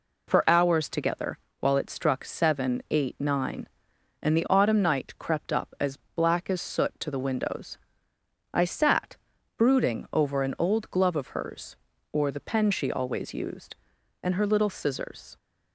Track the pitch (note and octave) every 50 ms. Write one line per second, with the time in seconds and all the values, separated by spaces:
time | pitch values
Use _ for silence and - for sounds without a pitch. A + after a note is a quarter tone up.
0 | _ _ _ _ _ - - F3 - - E3+ F3 F3+ F3 E3+ D#3+ D#3 - - D#3
1 | C3+ - - _ - - E3 _ _ _ _ _ - C#3 C#3 C#3 - - - -
2 | - D#3 C3 - - - - - E3+ D#3+ D3+ C#3+ C3 C3 B2 B2 - _ D3 D#3
3 | C#3 B2+ - _ C#3 D3 C#3+ C#3 C3 - - - - - _ _ _ _ _ _
4 | _ _ _ _ - D#3+ D#3 D#3+ E3+ - - G3 G3+ G#3+ G#3+ G#3+ F#3+ E3+ C#3+ C3+
5 | - - - _ - - D#3+ D3+ _ - D3+ C3+ - _ - _ C#3+ C#3 C#3 -
6 | _ _ _ - E3 E3 E3+ F3 - - F#3+ F3 - - - - C#3+ - _ _
7 | - D3+ C#3 C3+ C3 C3+ C3 B2 - - - - - - - _ _ _ _ _
8 | _ _ _ _ _ _ _ _ _ _ - E3+ F3+ F3 - - D4+ D4 - -
9 | - _ - _ _ _ _ _ _ _ _ _ A3+ B3+ C4+ C4 F3 B2 A2+ -
10 | B2 - - D#3 D3+ C3+ C#3+ C#3 C3+ C3+ - - E3 F#3 G#3+ A3+ G#3 - - F#3
11 | F#3+ F3+ E3+ D3+ C3 - - - - - - - - - - _ _ _ _ _
12 | _ _ - D3+ D3 C#3+ C#3 D3 _ - - A3 G#3+ G#3 F#3 - - B2+ - -
13 | C3 B2+ B2 G2 - - - - - - - - - - - _ _ _ _ _
14 | _ _ _ _ - F3+ F3+ F#3 G#3 G3+ G#3+ G#3 G#3+ G3+ - - - D3 C3 C#3
15 | - - - - - - - _ _ _ _ _ _ _